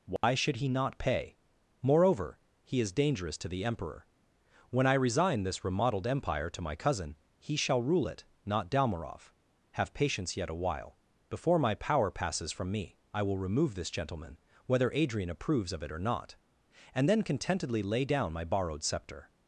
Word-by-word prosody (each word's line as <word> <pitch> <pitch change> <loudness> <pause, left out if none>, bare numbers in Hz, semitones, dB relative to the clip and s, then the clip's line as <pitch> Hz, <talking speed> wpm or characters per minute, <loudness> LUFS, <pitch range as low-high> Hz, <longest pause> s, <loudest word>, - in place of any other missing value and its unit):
"Why 115 +3 +2
should 145 +3 +2
he 140 - -1
not 130 +1 0
pay? - - -1 0.5
Moreover, 165 +7 +5 0.2
he 135 -4 -2
is 110 -5 +1
dangerous 125 - 0
to - - -7
the 90 +2 -4
Emperor. 115 -2 -5 0.6
When 130 +2 +4
I 130 - +7
resign 135 - +3
this 95 -1 -3
remodeled 100 +2 +1
empire 85 - -1
to 90 - -9
my 75 -4 -5
cousin, 95 - -1 0.2
he 150 - -4
shall 130 -4 +3
rule 170 +8 +3
it, - - -11 0.2
not 105 -3 -1
Dalmorov. 115 - -1 0.4
Have - - -2
patience 105 - 0
yet 90 -4 -3
a 80 - -5
while. 90 +1 -4 0.3
Before 170 +2 +3
my 115 -9 +3
power - - +2
passes - - -3
from 90 - -5
me, 105 0 -5
I 105 - -1
will 100 -1 0
remove 100 - +1
this 85 -3 -5
gentleman, - - -8 0.3
whether 130 -2 +3
Adrian 115 - 0
approves 100 - -1
of 90 - -7
it - - -7
or - - -7
not; - - -3 0.6
and 130 +3 +4
then 215 +1 +6
contentedly 160 - -1
lay 110 +6 +1
down 140 - 0
my 85 +1 -5
borrowed 85 -4 -2
scepter." - - -4
115 Hz, 180 wpm, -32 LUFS, 95-140 Hz, 0.6 s, I